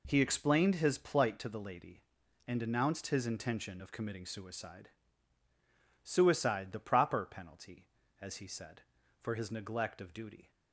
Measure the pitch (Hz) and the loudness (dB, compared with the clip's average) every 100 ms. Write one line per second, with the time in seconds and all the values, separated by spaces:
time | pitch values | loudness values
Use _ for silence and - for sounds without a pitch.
0 | - 143 131 - 143 151 190 175 156 135 | 4 4 4 2 4 6 6 4 2 0
1 | - 147 120 104 117 107 101 90 87 90 | 0 2 2 0 -8 -6 -8 -10 -16 -20
2 | _ _ _ _ - 127 113 120 139 165 | _ _ _ _ -4 -2 0 2 2 0
3 | - 139 120 113 123 113 - 90 95 - | 0 0 0 -2 -2 -2 -4 -10 -10 -6
4 | 107 95 90 - 92 - 90 90 107 _ | -6 -6 -10 -12 -12 -12 -12 -16 -20 _
5 | _ _ _ _ _ _ _ _ _ _ | _ _ _ _ _ _ _ _ _ _
6 | - - 180 160 123 101 95 107 - 123 | -2 6 6 6 2 0 -6 -12 2 4
7 | 147 120 90 - 85 - - 92 _ _ | 4 0 -4 -12 -16 -18 -20 -20 _ _
8 | _ _ 98 - 95 - 85 78 _ _ | _ _ -12 -10 -12 -12 -14 -18 _ _
9 | _ _ - 113 107 110 104 113 110 - | _ _ -4 -4 -4 -6 -6 -2 -4 -4
10 | 92 95 110 - - _ _ | -12 -12 -12 -16 -20 _ _